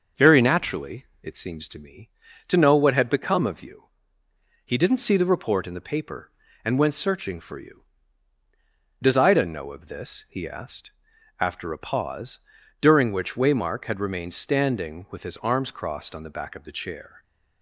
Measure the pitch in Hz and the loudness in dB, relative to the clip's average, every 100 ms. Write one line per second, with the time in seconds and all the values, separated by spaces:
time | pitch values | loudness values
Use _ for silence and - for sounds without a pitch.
0 | _ _ 143 151 120 170 - 87 69 110 | _ _ 8 8 6 2 -2 -8 -8 -12
1 | _ _ - - 92 80 - 78 73 73 | _ _ -12 -10 -10 -10 -12 -12 -16 -20
2 | 110 _ - - - 180 147 147 143 131 | -20 _ -20 -20 0 4 6 6 4 2
3 | 120 139 - 185 120 82 - - _ _ | 0 -2 0 0 0 -4 -16 -20 _ _
4 | _ _ _ _ _ _ _ 123 180 254 | _ _ _ _ _ _ _ 0 2 2
5 | - 196 180 180 - 98 90 87 - 151 | 2 2 4 0 2 0 -2 -10 -6 -6
6 | - 69 - _ _ _ 110 127 151 147 | -6 -14 -14 _ _ _ -2 2 2 2
7 | 196 185 - 85 - 69 - - _ _ | -2 -2 -6 -10 -10 -14 -14 -20 _ _
8 | _ _ _ _ _ _ _ _ _ _ | _ _ _ _ _ _ _ _ _ _
9 | 127 131 156 185 90 76 69 71 78 73 | 2 6 6 4 2 -6 -10 -14 -14 -12
10 | 104 - - 98 80 73 104 - - _ | -10 -12 -10 -10 -8 -10 -12 -14 -16 _
11 | _ _ _ _ 90 - 85 78 - 131 | _ _ _ _ -4 -4 -10 -10 -4 -4
12 | 76 69 123 - _ _ _ _ 147 156 | -4 -10 -12 -14 _ _ _ _ 4 6
13 | 120 98 92 - 131 135 87 98 - 98 | 4 -2 -6 0 2 2 -2 -6 -6 -4
14 | 101 92 87 - - 139 139 113 82 80 | -4 -4 -6 -6 -2 0 2 0 -4 -10
15 | 92 92 - - 110 131 131 - 82 71 | -12 -10 -10 -6 -2 -2 -2 -8 -6 -6
16 | - 80 78 76 73 71 71 - 92 76 | -8 -12 -10 -10 -10 -12 -12 -10 -10 -12
17 | - - _ _ _ _ | -16 -20 _ _ _ _